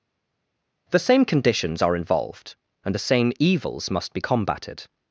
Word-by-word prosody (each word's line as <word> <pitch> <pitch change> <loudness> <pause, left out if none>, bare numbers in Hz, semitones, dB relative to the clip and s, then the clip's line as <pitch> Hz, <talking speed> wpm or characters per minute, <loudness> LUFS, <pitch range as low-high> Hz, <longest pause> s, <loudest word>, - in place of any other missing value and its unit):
The 180 - +4
same 255 +8 +5
conditions 115 - 0
are 85 0 +2
involved, 85 - -4 0.3
and 95 +2 -2
the 105 - -3
same 120 +1 +2
evils 165 -1 0
must - - -4
be - - -5
combated. - - -3
120 Hz, 140 wpm, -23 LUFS, -, 0.3 s, same